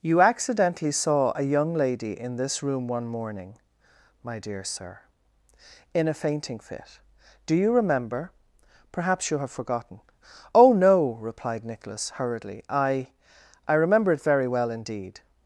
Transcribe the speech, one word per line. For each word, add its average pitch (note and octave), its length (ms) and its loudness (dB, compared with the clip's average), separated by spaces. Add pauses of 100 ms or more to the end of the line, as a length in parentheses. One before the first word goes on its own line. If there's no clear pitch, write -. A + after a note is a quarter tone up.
'You E3 160 2
accidentally F#3 720 2
saw C#3+ 420 0
a C#3 80 -4
young D3 320 0
lady B2 440 -2
in B2 200 -8
this C3+ 240 -4
room C3+ 260 -4
one A#2+ 180 -6
morning, A2 520 -10 (640)
my A#2 160 -10
dear G2+ 260 -10
sir, - 360 -12 (920)
in D#3+ 160 2
a D#3 60 -2
fainting D3 480 -4
fit. - 400 -18 (460)
Do D#3 80 2
you G3+ 180 2
remember? D3 580 0 (600)
Perhaps F#3 360 -2
you D3+ 100 -2
have C#3 120 -6
forgotten.' A#2 480 -8 (540)
'Oh B3 200 10
no,' F3+ 440 4
replied A2+ 480 -8
Nicholas, G#2+ 460 -10
hurriedly. A#2 580 -6
'I C3+ 400 -2 (580)
I D3+ 60 0
remember F#3 400 4
it C#3+ 80 0
very C#3 260 2
well A#2+ 220 0
indeed. G#2+ 520 -10 (240)